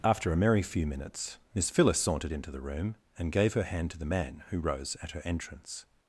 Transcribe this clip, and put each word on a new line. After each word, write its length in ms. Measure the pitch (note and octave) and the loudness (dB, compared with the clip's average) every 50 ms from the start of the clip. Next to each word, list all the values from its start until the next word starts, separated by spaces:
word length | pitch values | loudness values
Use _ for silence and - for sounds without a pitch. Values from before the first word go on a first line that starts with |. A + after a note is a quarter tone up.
| - | 4
After 280 | A2 A2 - - F#2 | 4 2 4 2 2
a 60 | D#2+ | 4
merry 260 | E2+ G2 A2+ A2+ G#2 F2+ | 6 6 6 6 4 2
few 240 | - - F#2+ D#2+ | 2 0 0 0
minutes 500 | D2 C#2 C#2 C#2 - - - - - - - _ _ - | 0 -2 -4 -8 -10 -10 -10 -12 -12 -12 -18 _ _ -2
Miss 160 | G2 F2+ - | -2 -2 2
Phyllis 300 | - - E3+ A2 E2 - | 4 6 6 6 6 4
sauntered 340 | - F#2 D#2+ C#2 - D2+ | 2 0 0 0 -2 -4
into 180 | D#2 D2 C#2 D#2 | -6 -6 -6 -8
the 120 | C#2 C2+ | -10 -8
room 340 | C2+ C#2 C#2 D2+ F#2 G#2+ A2 _ _ _ _ | -8 -6 -4 -2 -4 -4 -4 _ _ _ _
and 160 | - F2 E2 D#2 | -4 -4 0 2
gave 180 | G2 G#2 A2+ | 4 4 4
her 120 | - A2+ F#2 | 2 0 -2
hand 260 | - F2+ F2 E2 E2+ | -2 -2 -2 -2 -4
to 80 | - | -4
the 80 | D#2+ E2 | -6 -4
man 380 | D2 F2+ F#2 D#2 C2 C2+ - - | 0 0 0 0 -2 -6 -14 -10
who 100 | - G#2 | -6 -4
rose 380 | F2 D#2+ D#2+ C#2+ C2+ C#2 - - - | -2 0 -2 -2 -2 -6 -10 -10 -10
at 100 | - D#2 | -10 -10
her 100 | - E2 - | -10 -8 -4
entrance. 580 | E2+ F2 D#2+ - - - - - - - - - _ _ _ _ | -4 -4 -4 -4 -8 -14 -16 -14 -14 -16 -16 -16 _ _ _ _